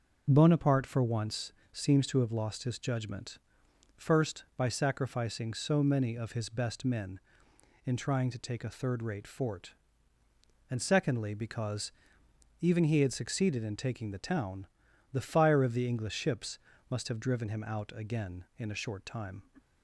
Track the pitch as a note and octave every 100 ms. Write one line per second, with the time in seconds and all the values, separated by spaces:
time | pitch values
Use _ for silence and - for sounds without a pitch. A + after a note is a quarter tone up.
0 | _ _ - C#3 E3 E3+ D3+ C3+ B2+ C3+
1 | A#2+ A#2 G#2+ - - _ _ - - C#3
2 | C3+ C3+ A#2 A2+ A2 - A#2+ - - A#2
3 | G#2+ G2+ - - _ _ _ _ _ _
4 | - D#3+ D#3 - - - B2+ - C#3+ -
5 | C3 B2 A#2 - A2+ A2+ - D3 C#3+ C#3
6 | B2 A#2 A2+ A#2+ A2 A2 A#2 - C3 A#2
7 | F#2+ F#2+ _ _ _ _ _ _ - B2
8 | - C3+ B2+ A#2+ - A#2 A2+ - C3 B2
9 | A2+ G2+ - - B2+ F#2 - _ _ _
10 | _ _ _ _ _ _ _ B2+ - F#3+
11 | E3 A#2+ G#2+ G#2 A2+ - G#2+ G#2 - _
12 | _ _ _ _ _ _ E3+ F3 D#3 D#3
13 | C3+ - A#2+ - F#3+ B2+ A2 G#2 C3 A#2+
14 | A2 G2 - C#3+ G2 F#2+ F#2+ _ _ _
15 | _ C3 - E3 D#3 D3 C3 A#2+ B2 A#2+
16 | G#2+ - D#3+ A#2 - - _ _ _ B2
17 | - A2+ B2+ B2 G#2+ A2 A2 G#2+ G#2 A2
18 | G#2+ A#2 G2 F2+ - - G#2+ G#2 - F#2+
19 | - A#2 G2 G2 - - _ _